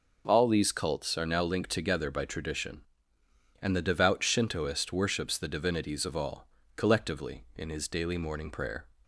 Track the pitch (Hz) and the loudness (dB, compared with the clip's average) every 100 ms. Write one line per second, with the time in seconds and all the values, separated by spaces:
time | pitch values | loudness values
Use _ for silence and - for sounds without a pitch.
0 | _ _ - 110 123 107 98 - 85 71 | _ _ 6 6 8 6 4 2 -2 -2
1 | - - 82 85 87 92 87 - 85 90 | -4 -4 0 0 2 -2 -2 -4 0 0
2 | 73 71 73 82 76 73 - - - _ | 0 -4 -4 -6 -4 -4 -6 -10 -20 _
3 | _ _ _ _ _ _ 101 92 82 85 | _ _ _ _ _ _ -2 0 0 4
4 | 92 101 - - 113 90 71 73 - 90 | 4 4 2 2 0 0 -2 -2 -2 0
5 | 98 - 73 - 78 76 87 82 76 73 | 0 -2 -2 -4 -4 -2 -2 -2 -4 -4
6 | - 73 71 - - _ _ - 107 110 | -4 -2 -4 -6 -16 _ _ 0 4 4
7 | - 73 65 - - - 78 78 - 87 | 2 -6 -6 -10 -14 -10 -8 -6 -4 -2
8 | 85 87 80 76 78 - 64 55 - _ | -2 -2 -4 -6 -8 -6 -6 -6 -12 _